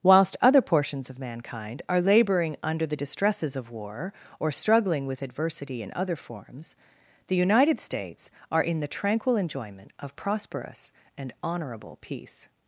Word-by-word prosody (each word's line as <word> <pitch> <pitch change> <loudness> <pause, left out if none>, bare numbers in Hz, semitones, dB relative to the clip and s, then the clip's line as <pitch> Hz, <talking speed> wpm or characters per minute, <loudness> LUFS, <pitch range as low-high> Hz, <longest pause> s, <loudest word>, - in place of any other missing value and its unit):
Whilst 190 0 +8
other 265 +3 +8
portions 145 - 0
of 130 0 -13
mankind 115 -2 -8
are 180 0 +3
laboring 190 -5 +4
under 160 +1 0
the 150 -1 -3
distresses 150 +1 0
of 120 -3 -7
war 115 - -8 0.3
or 155 - 0
struggling 190 -5 +3
with 135 -1 -5
adversity 135 -1 -4
in 100 - -9
other 180 -1 -1
forms, 125 +3 -11 0.5
the 185 - 0
United 225 - +5
States - - -5 0.2
are 160 0 +3
in 165 -1 -1
the 145 - -3
tranquil 220 - 0
enjoyment 120 - -5
of 140 0 -10
prosperous 205 +6 -5 0.3
and 135 -2 -7
honorable 155 -10 -6
peace. - - -8
155 Hz, 150 wpm, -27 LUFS, 130-190 Hz, 0.5 s, Whilst